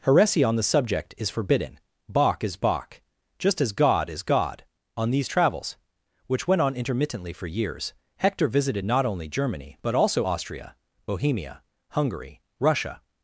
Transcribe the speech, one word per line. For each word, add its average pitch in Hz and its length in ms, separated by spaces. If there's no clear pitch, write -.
"Heresy 156 420
on 117 120
the 113 80
subject 107 540
is 110 120
forbidden; 92 500
Bach 120 340
is 98 140
Bach, 92 440
just 196 220
as 113 140
God 101 360
is 78 140
God!" 113 400
On 113 160
these 135 160
travels, 131 480
which 127 200
went 180 140
on 135 140
intermittently 120 580
for 90 140
years, 85 460
Hector - 300
visited 117 380
not 127 220
only 90 220
Germany 76 540
but 117 140
also 135 320
Austria, 87 500
Bohemia, 95 560
Hungary, 76 500
Russia. 139 420